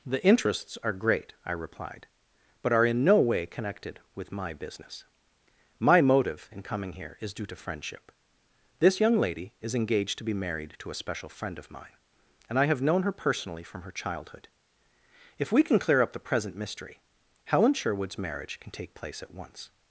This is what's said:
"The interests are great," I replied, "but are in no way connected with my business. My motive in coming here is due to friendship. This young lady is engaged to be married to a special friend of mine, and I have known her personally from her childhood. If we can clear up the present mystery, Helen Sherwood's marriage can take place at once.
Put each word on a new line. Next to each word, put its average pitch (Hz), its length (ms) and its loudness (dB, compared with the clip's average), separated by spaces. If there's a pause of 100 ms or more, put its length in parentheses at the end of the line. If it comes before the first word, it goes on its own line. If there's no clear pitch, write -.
"The 127 200 -2
interests - 560 4
are 110 120 -2
great," 101 420 0 (100)
I - 60 -4
replied, - 560 -8 (560)
"but 120 100 2
are 117 140 6
in 120 160 2
no 185 180 6
way 110 240 2
connected - 540 -8 (160)
with 95 160 -8
my 95 200 -6
business. - 540 -12 (720)
My 160 240 6
motive 135 500 2
in 98 120 -14
coming 98 300 -6
here 82 280 -12
is 104 140 -8
due 107 100 -6
to 92 100 -12
friendship. - 560 -10 (680)
This 190 200 4
young 226 200 4
lady 90 420 -2
is 113 140 -6
engaged 107 420 0
to - 60 -12
be 110 100 -2
married 82 460 -4
to - 100 -10
a 76 60 -8
special - 340 -8
friend 95 300 -8
of - 100 -18
mine, - 220 -16 (580)
and 120 80 -2
I 139 80 4
have 147 160 0
known 165 220 2
her 196 80 -2
personally 92 520 -4
from 87 200 -14
her 92 80 -12
childhood. - 560 -8 (880)
If - 140 -4
we 254 100 6
can 294 160 4
clear 139 240 4
up 117 120 2
the - 60 -8
present 104 360 -2
mystery, - 480 -10 (420)
Helen 220 300 4
Sherwood's 98 420 -2
marriage 76 420 -8
can - 120 -16
take - 240 -12
place - 260 -12
at - 100 -14
once. - 380 -14 (200)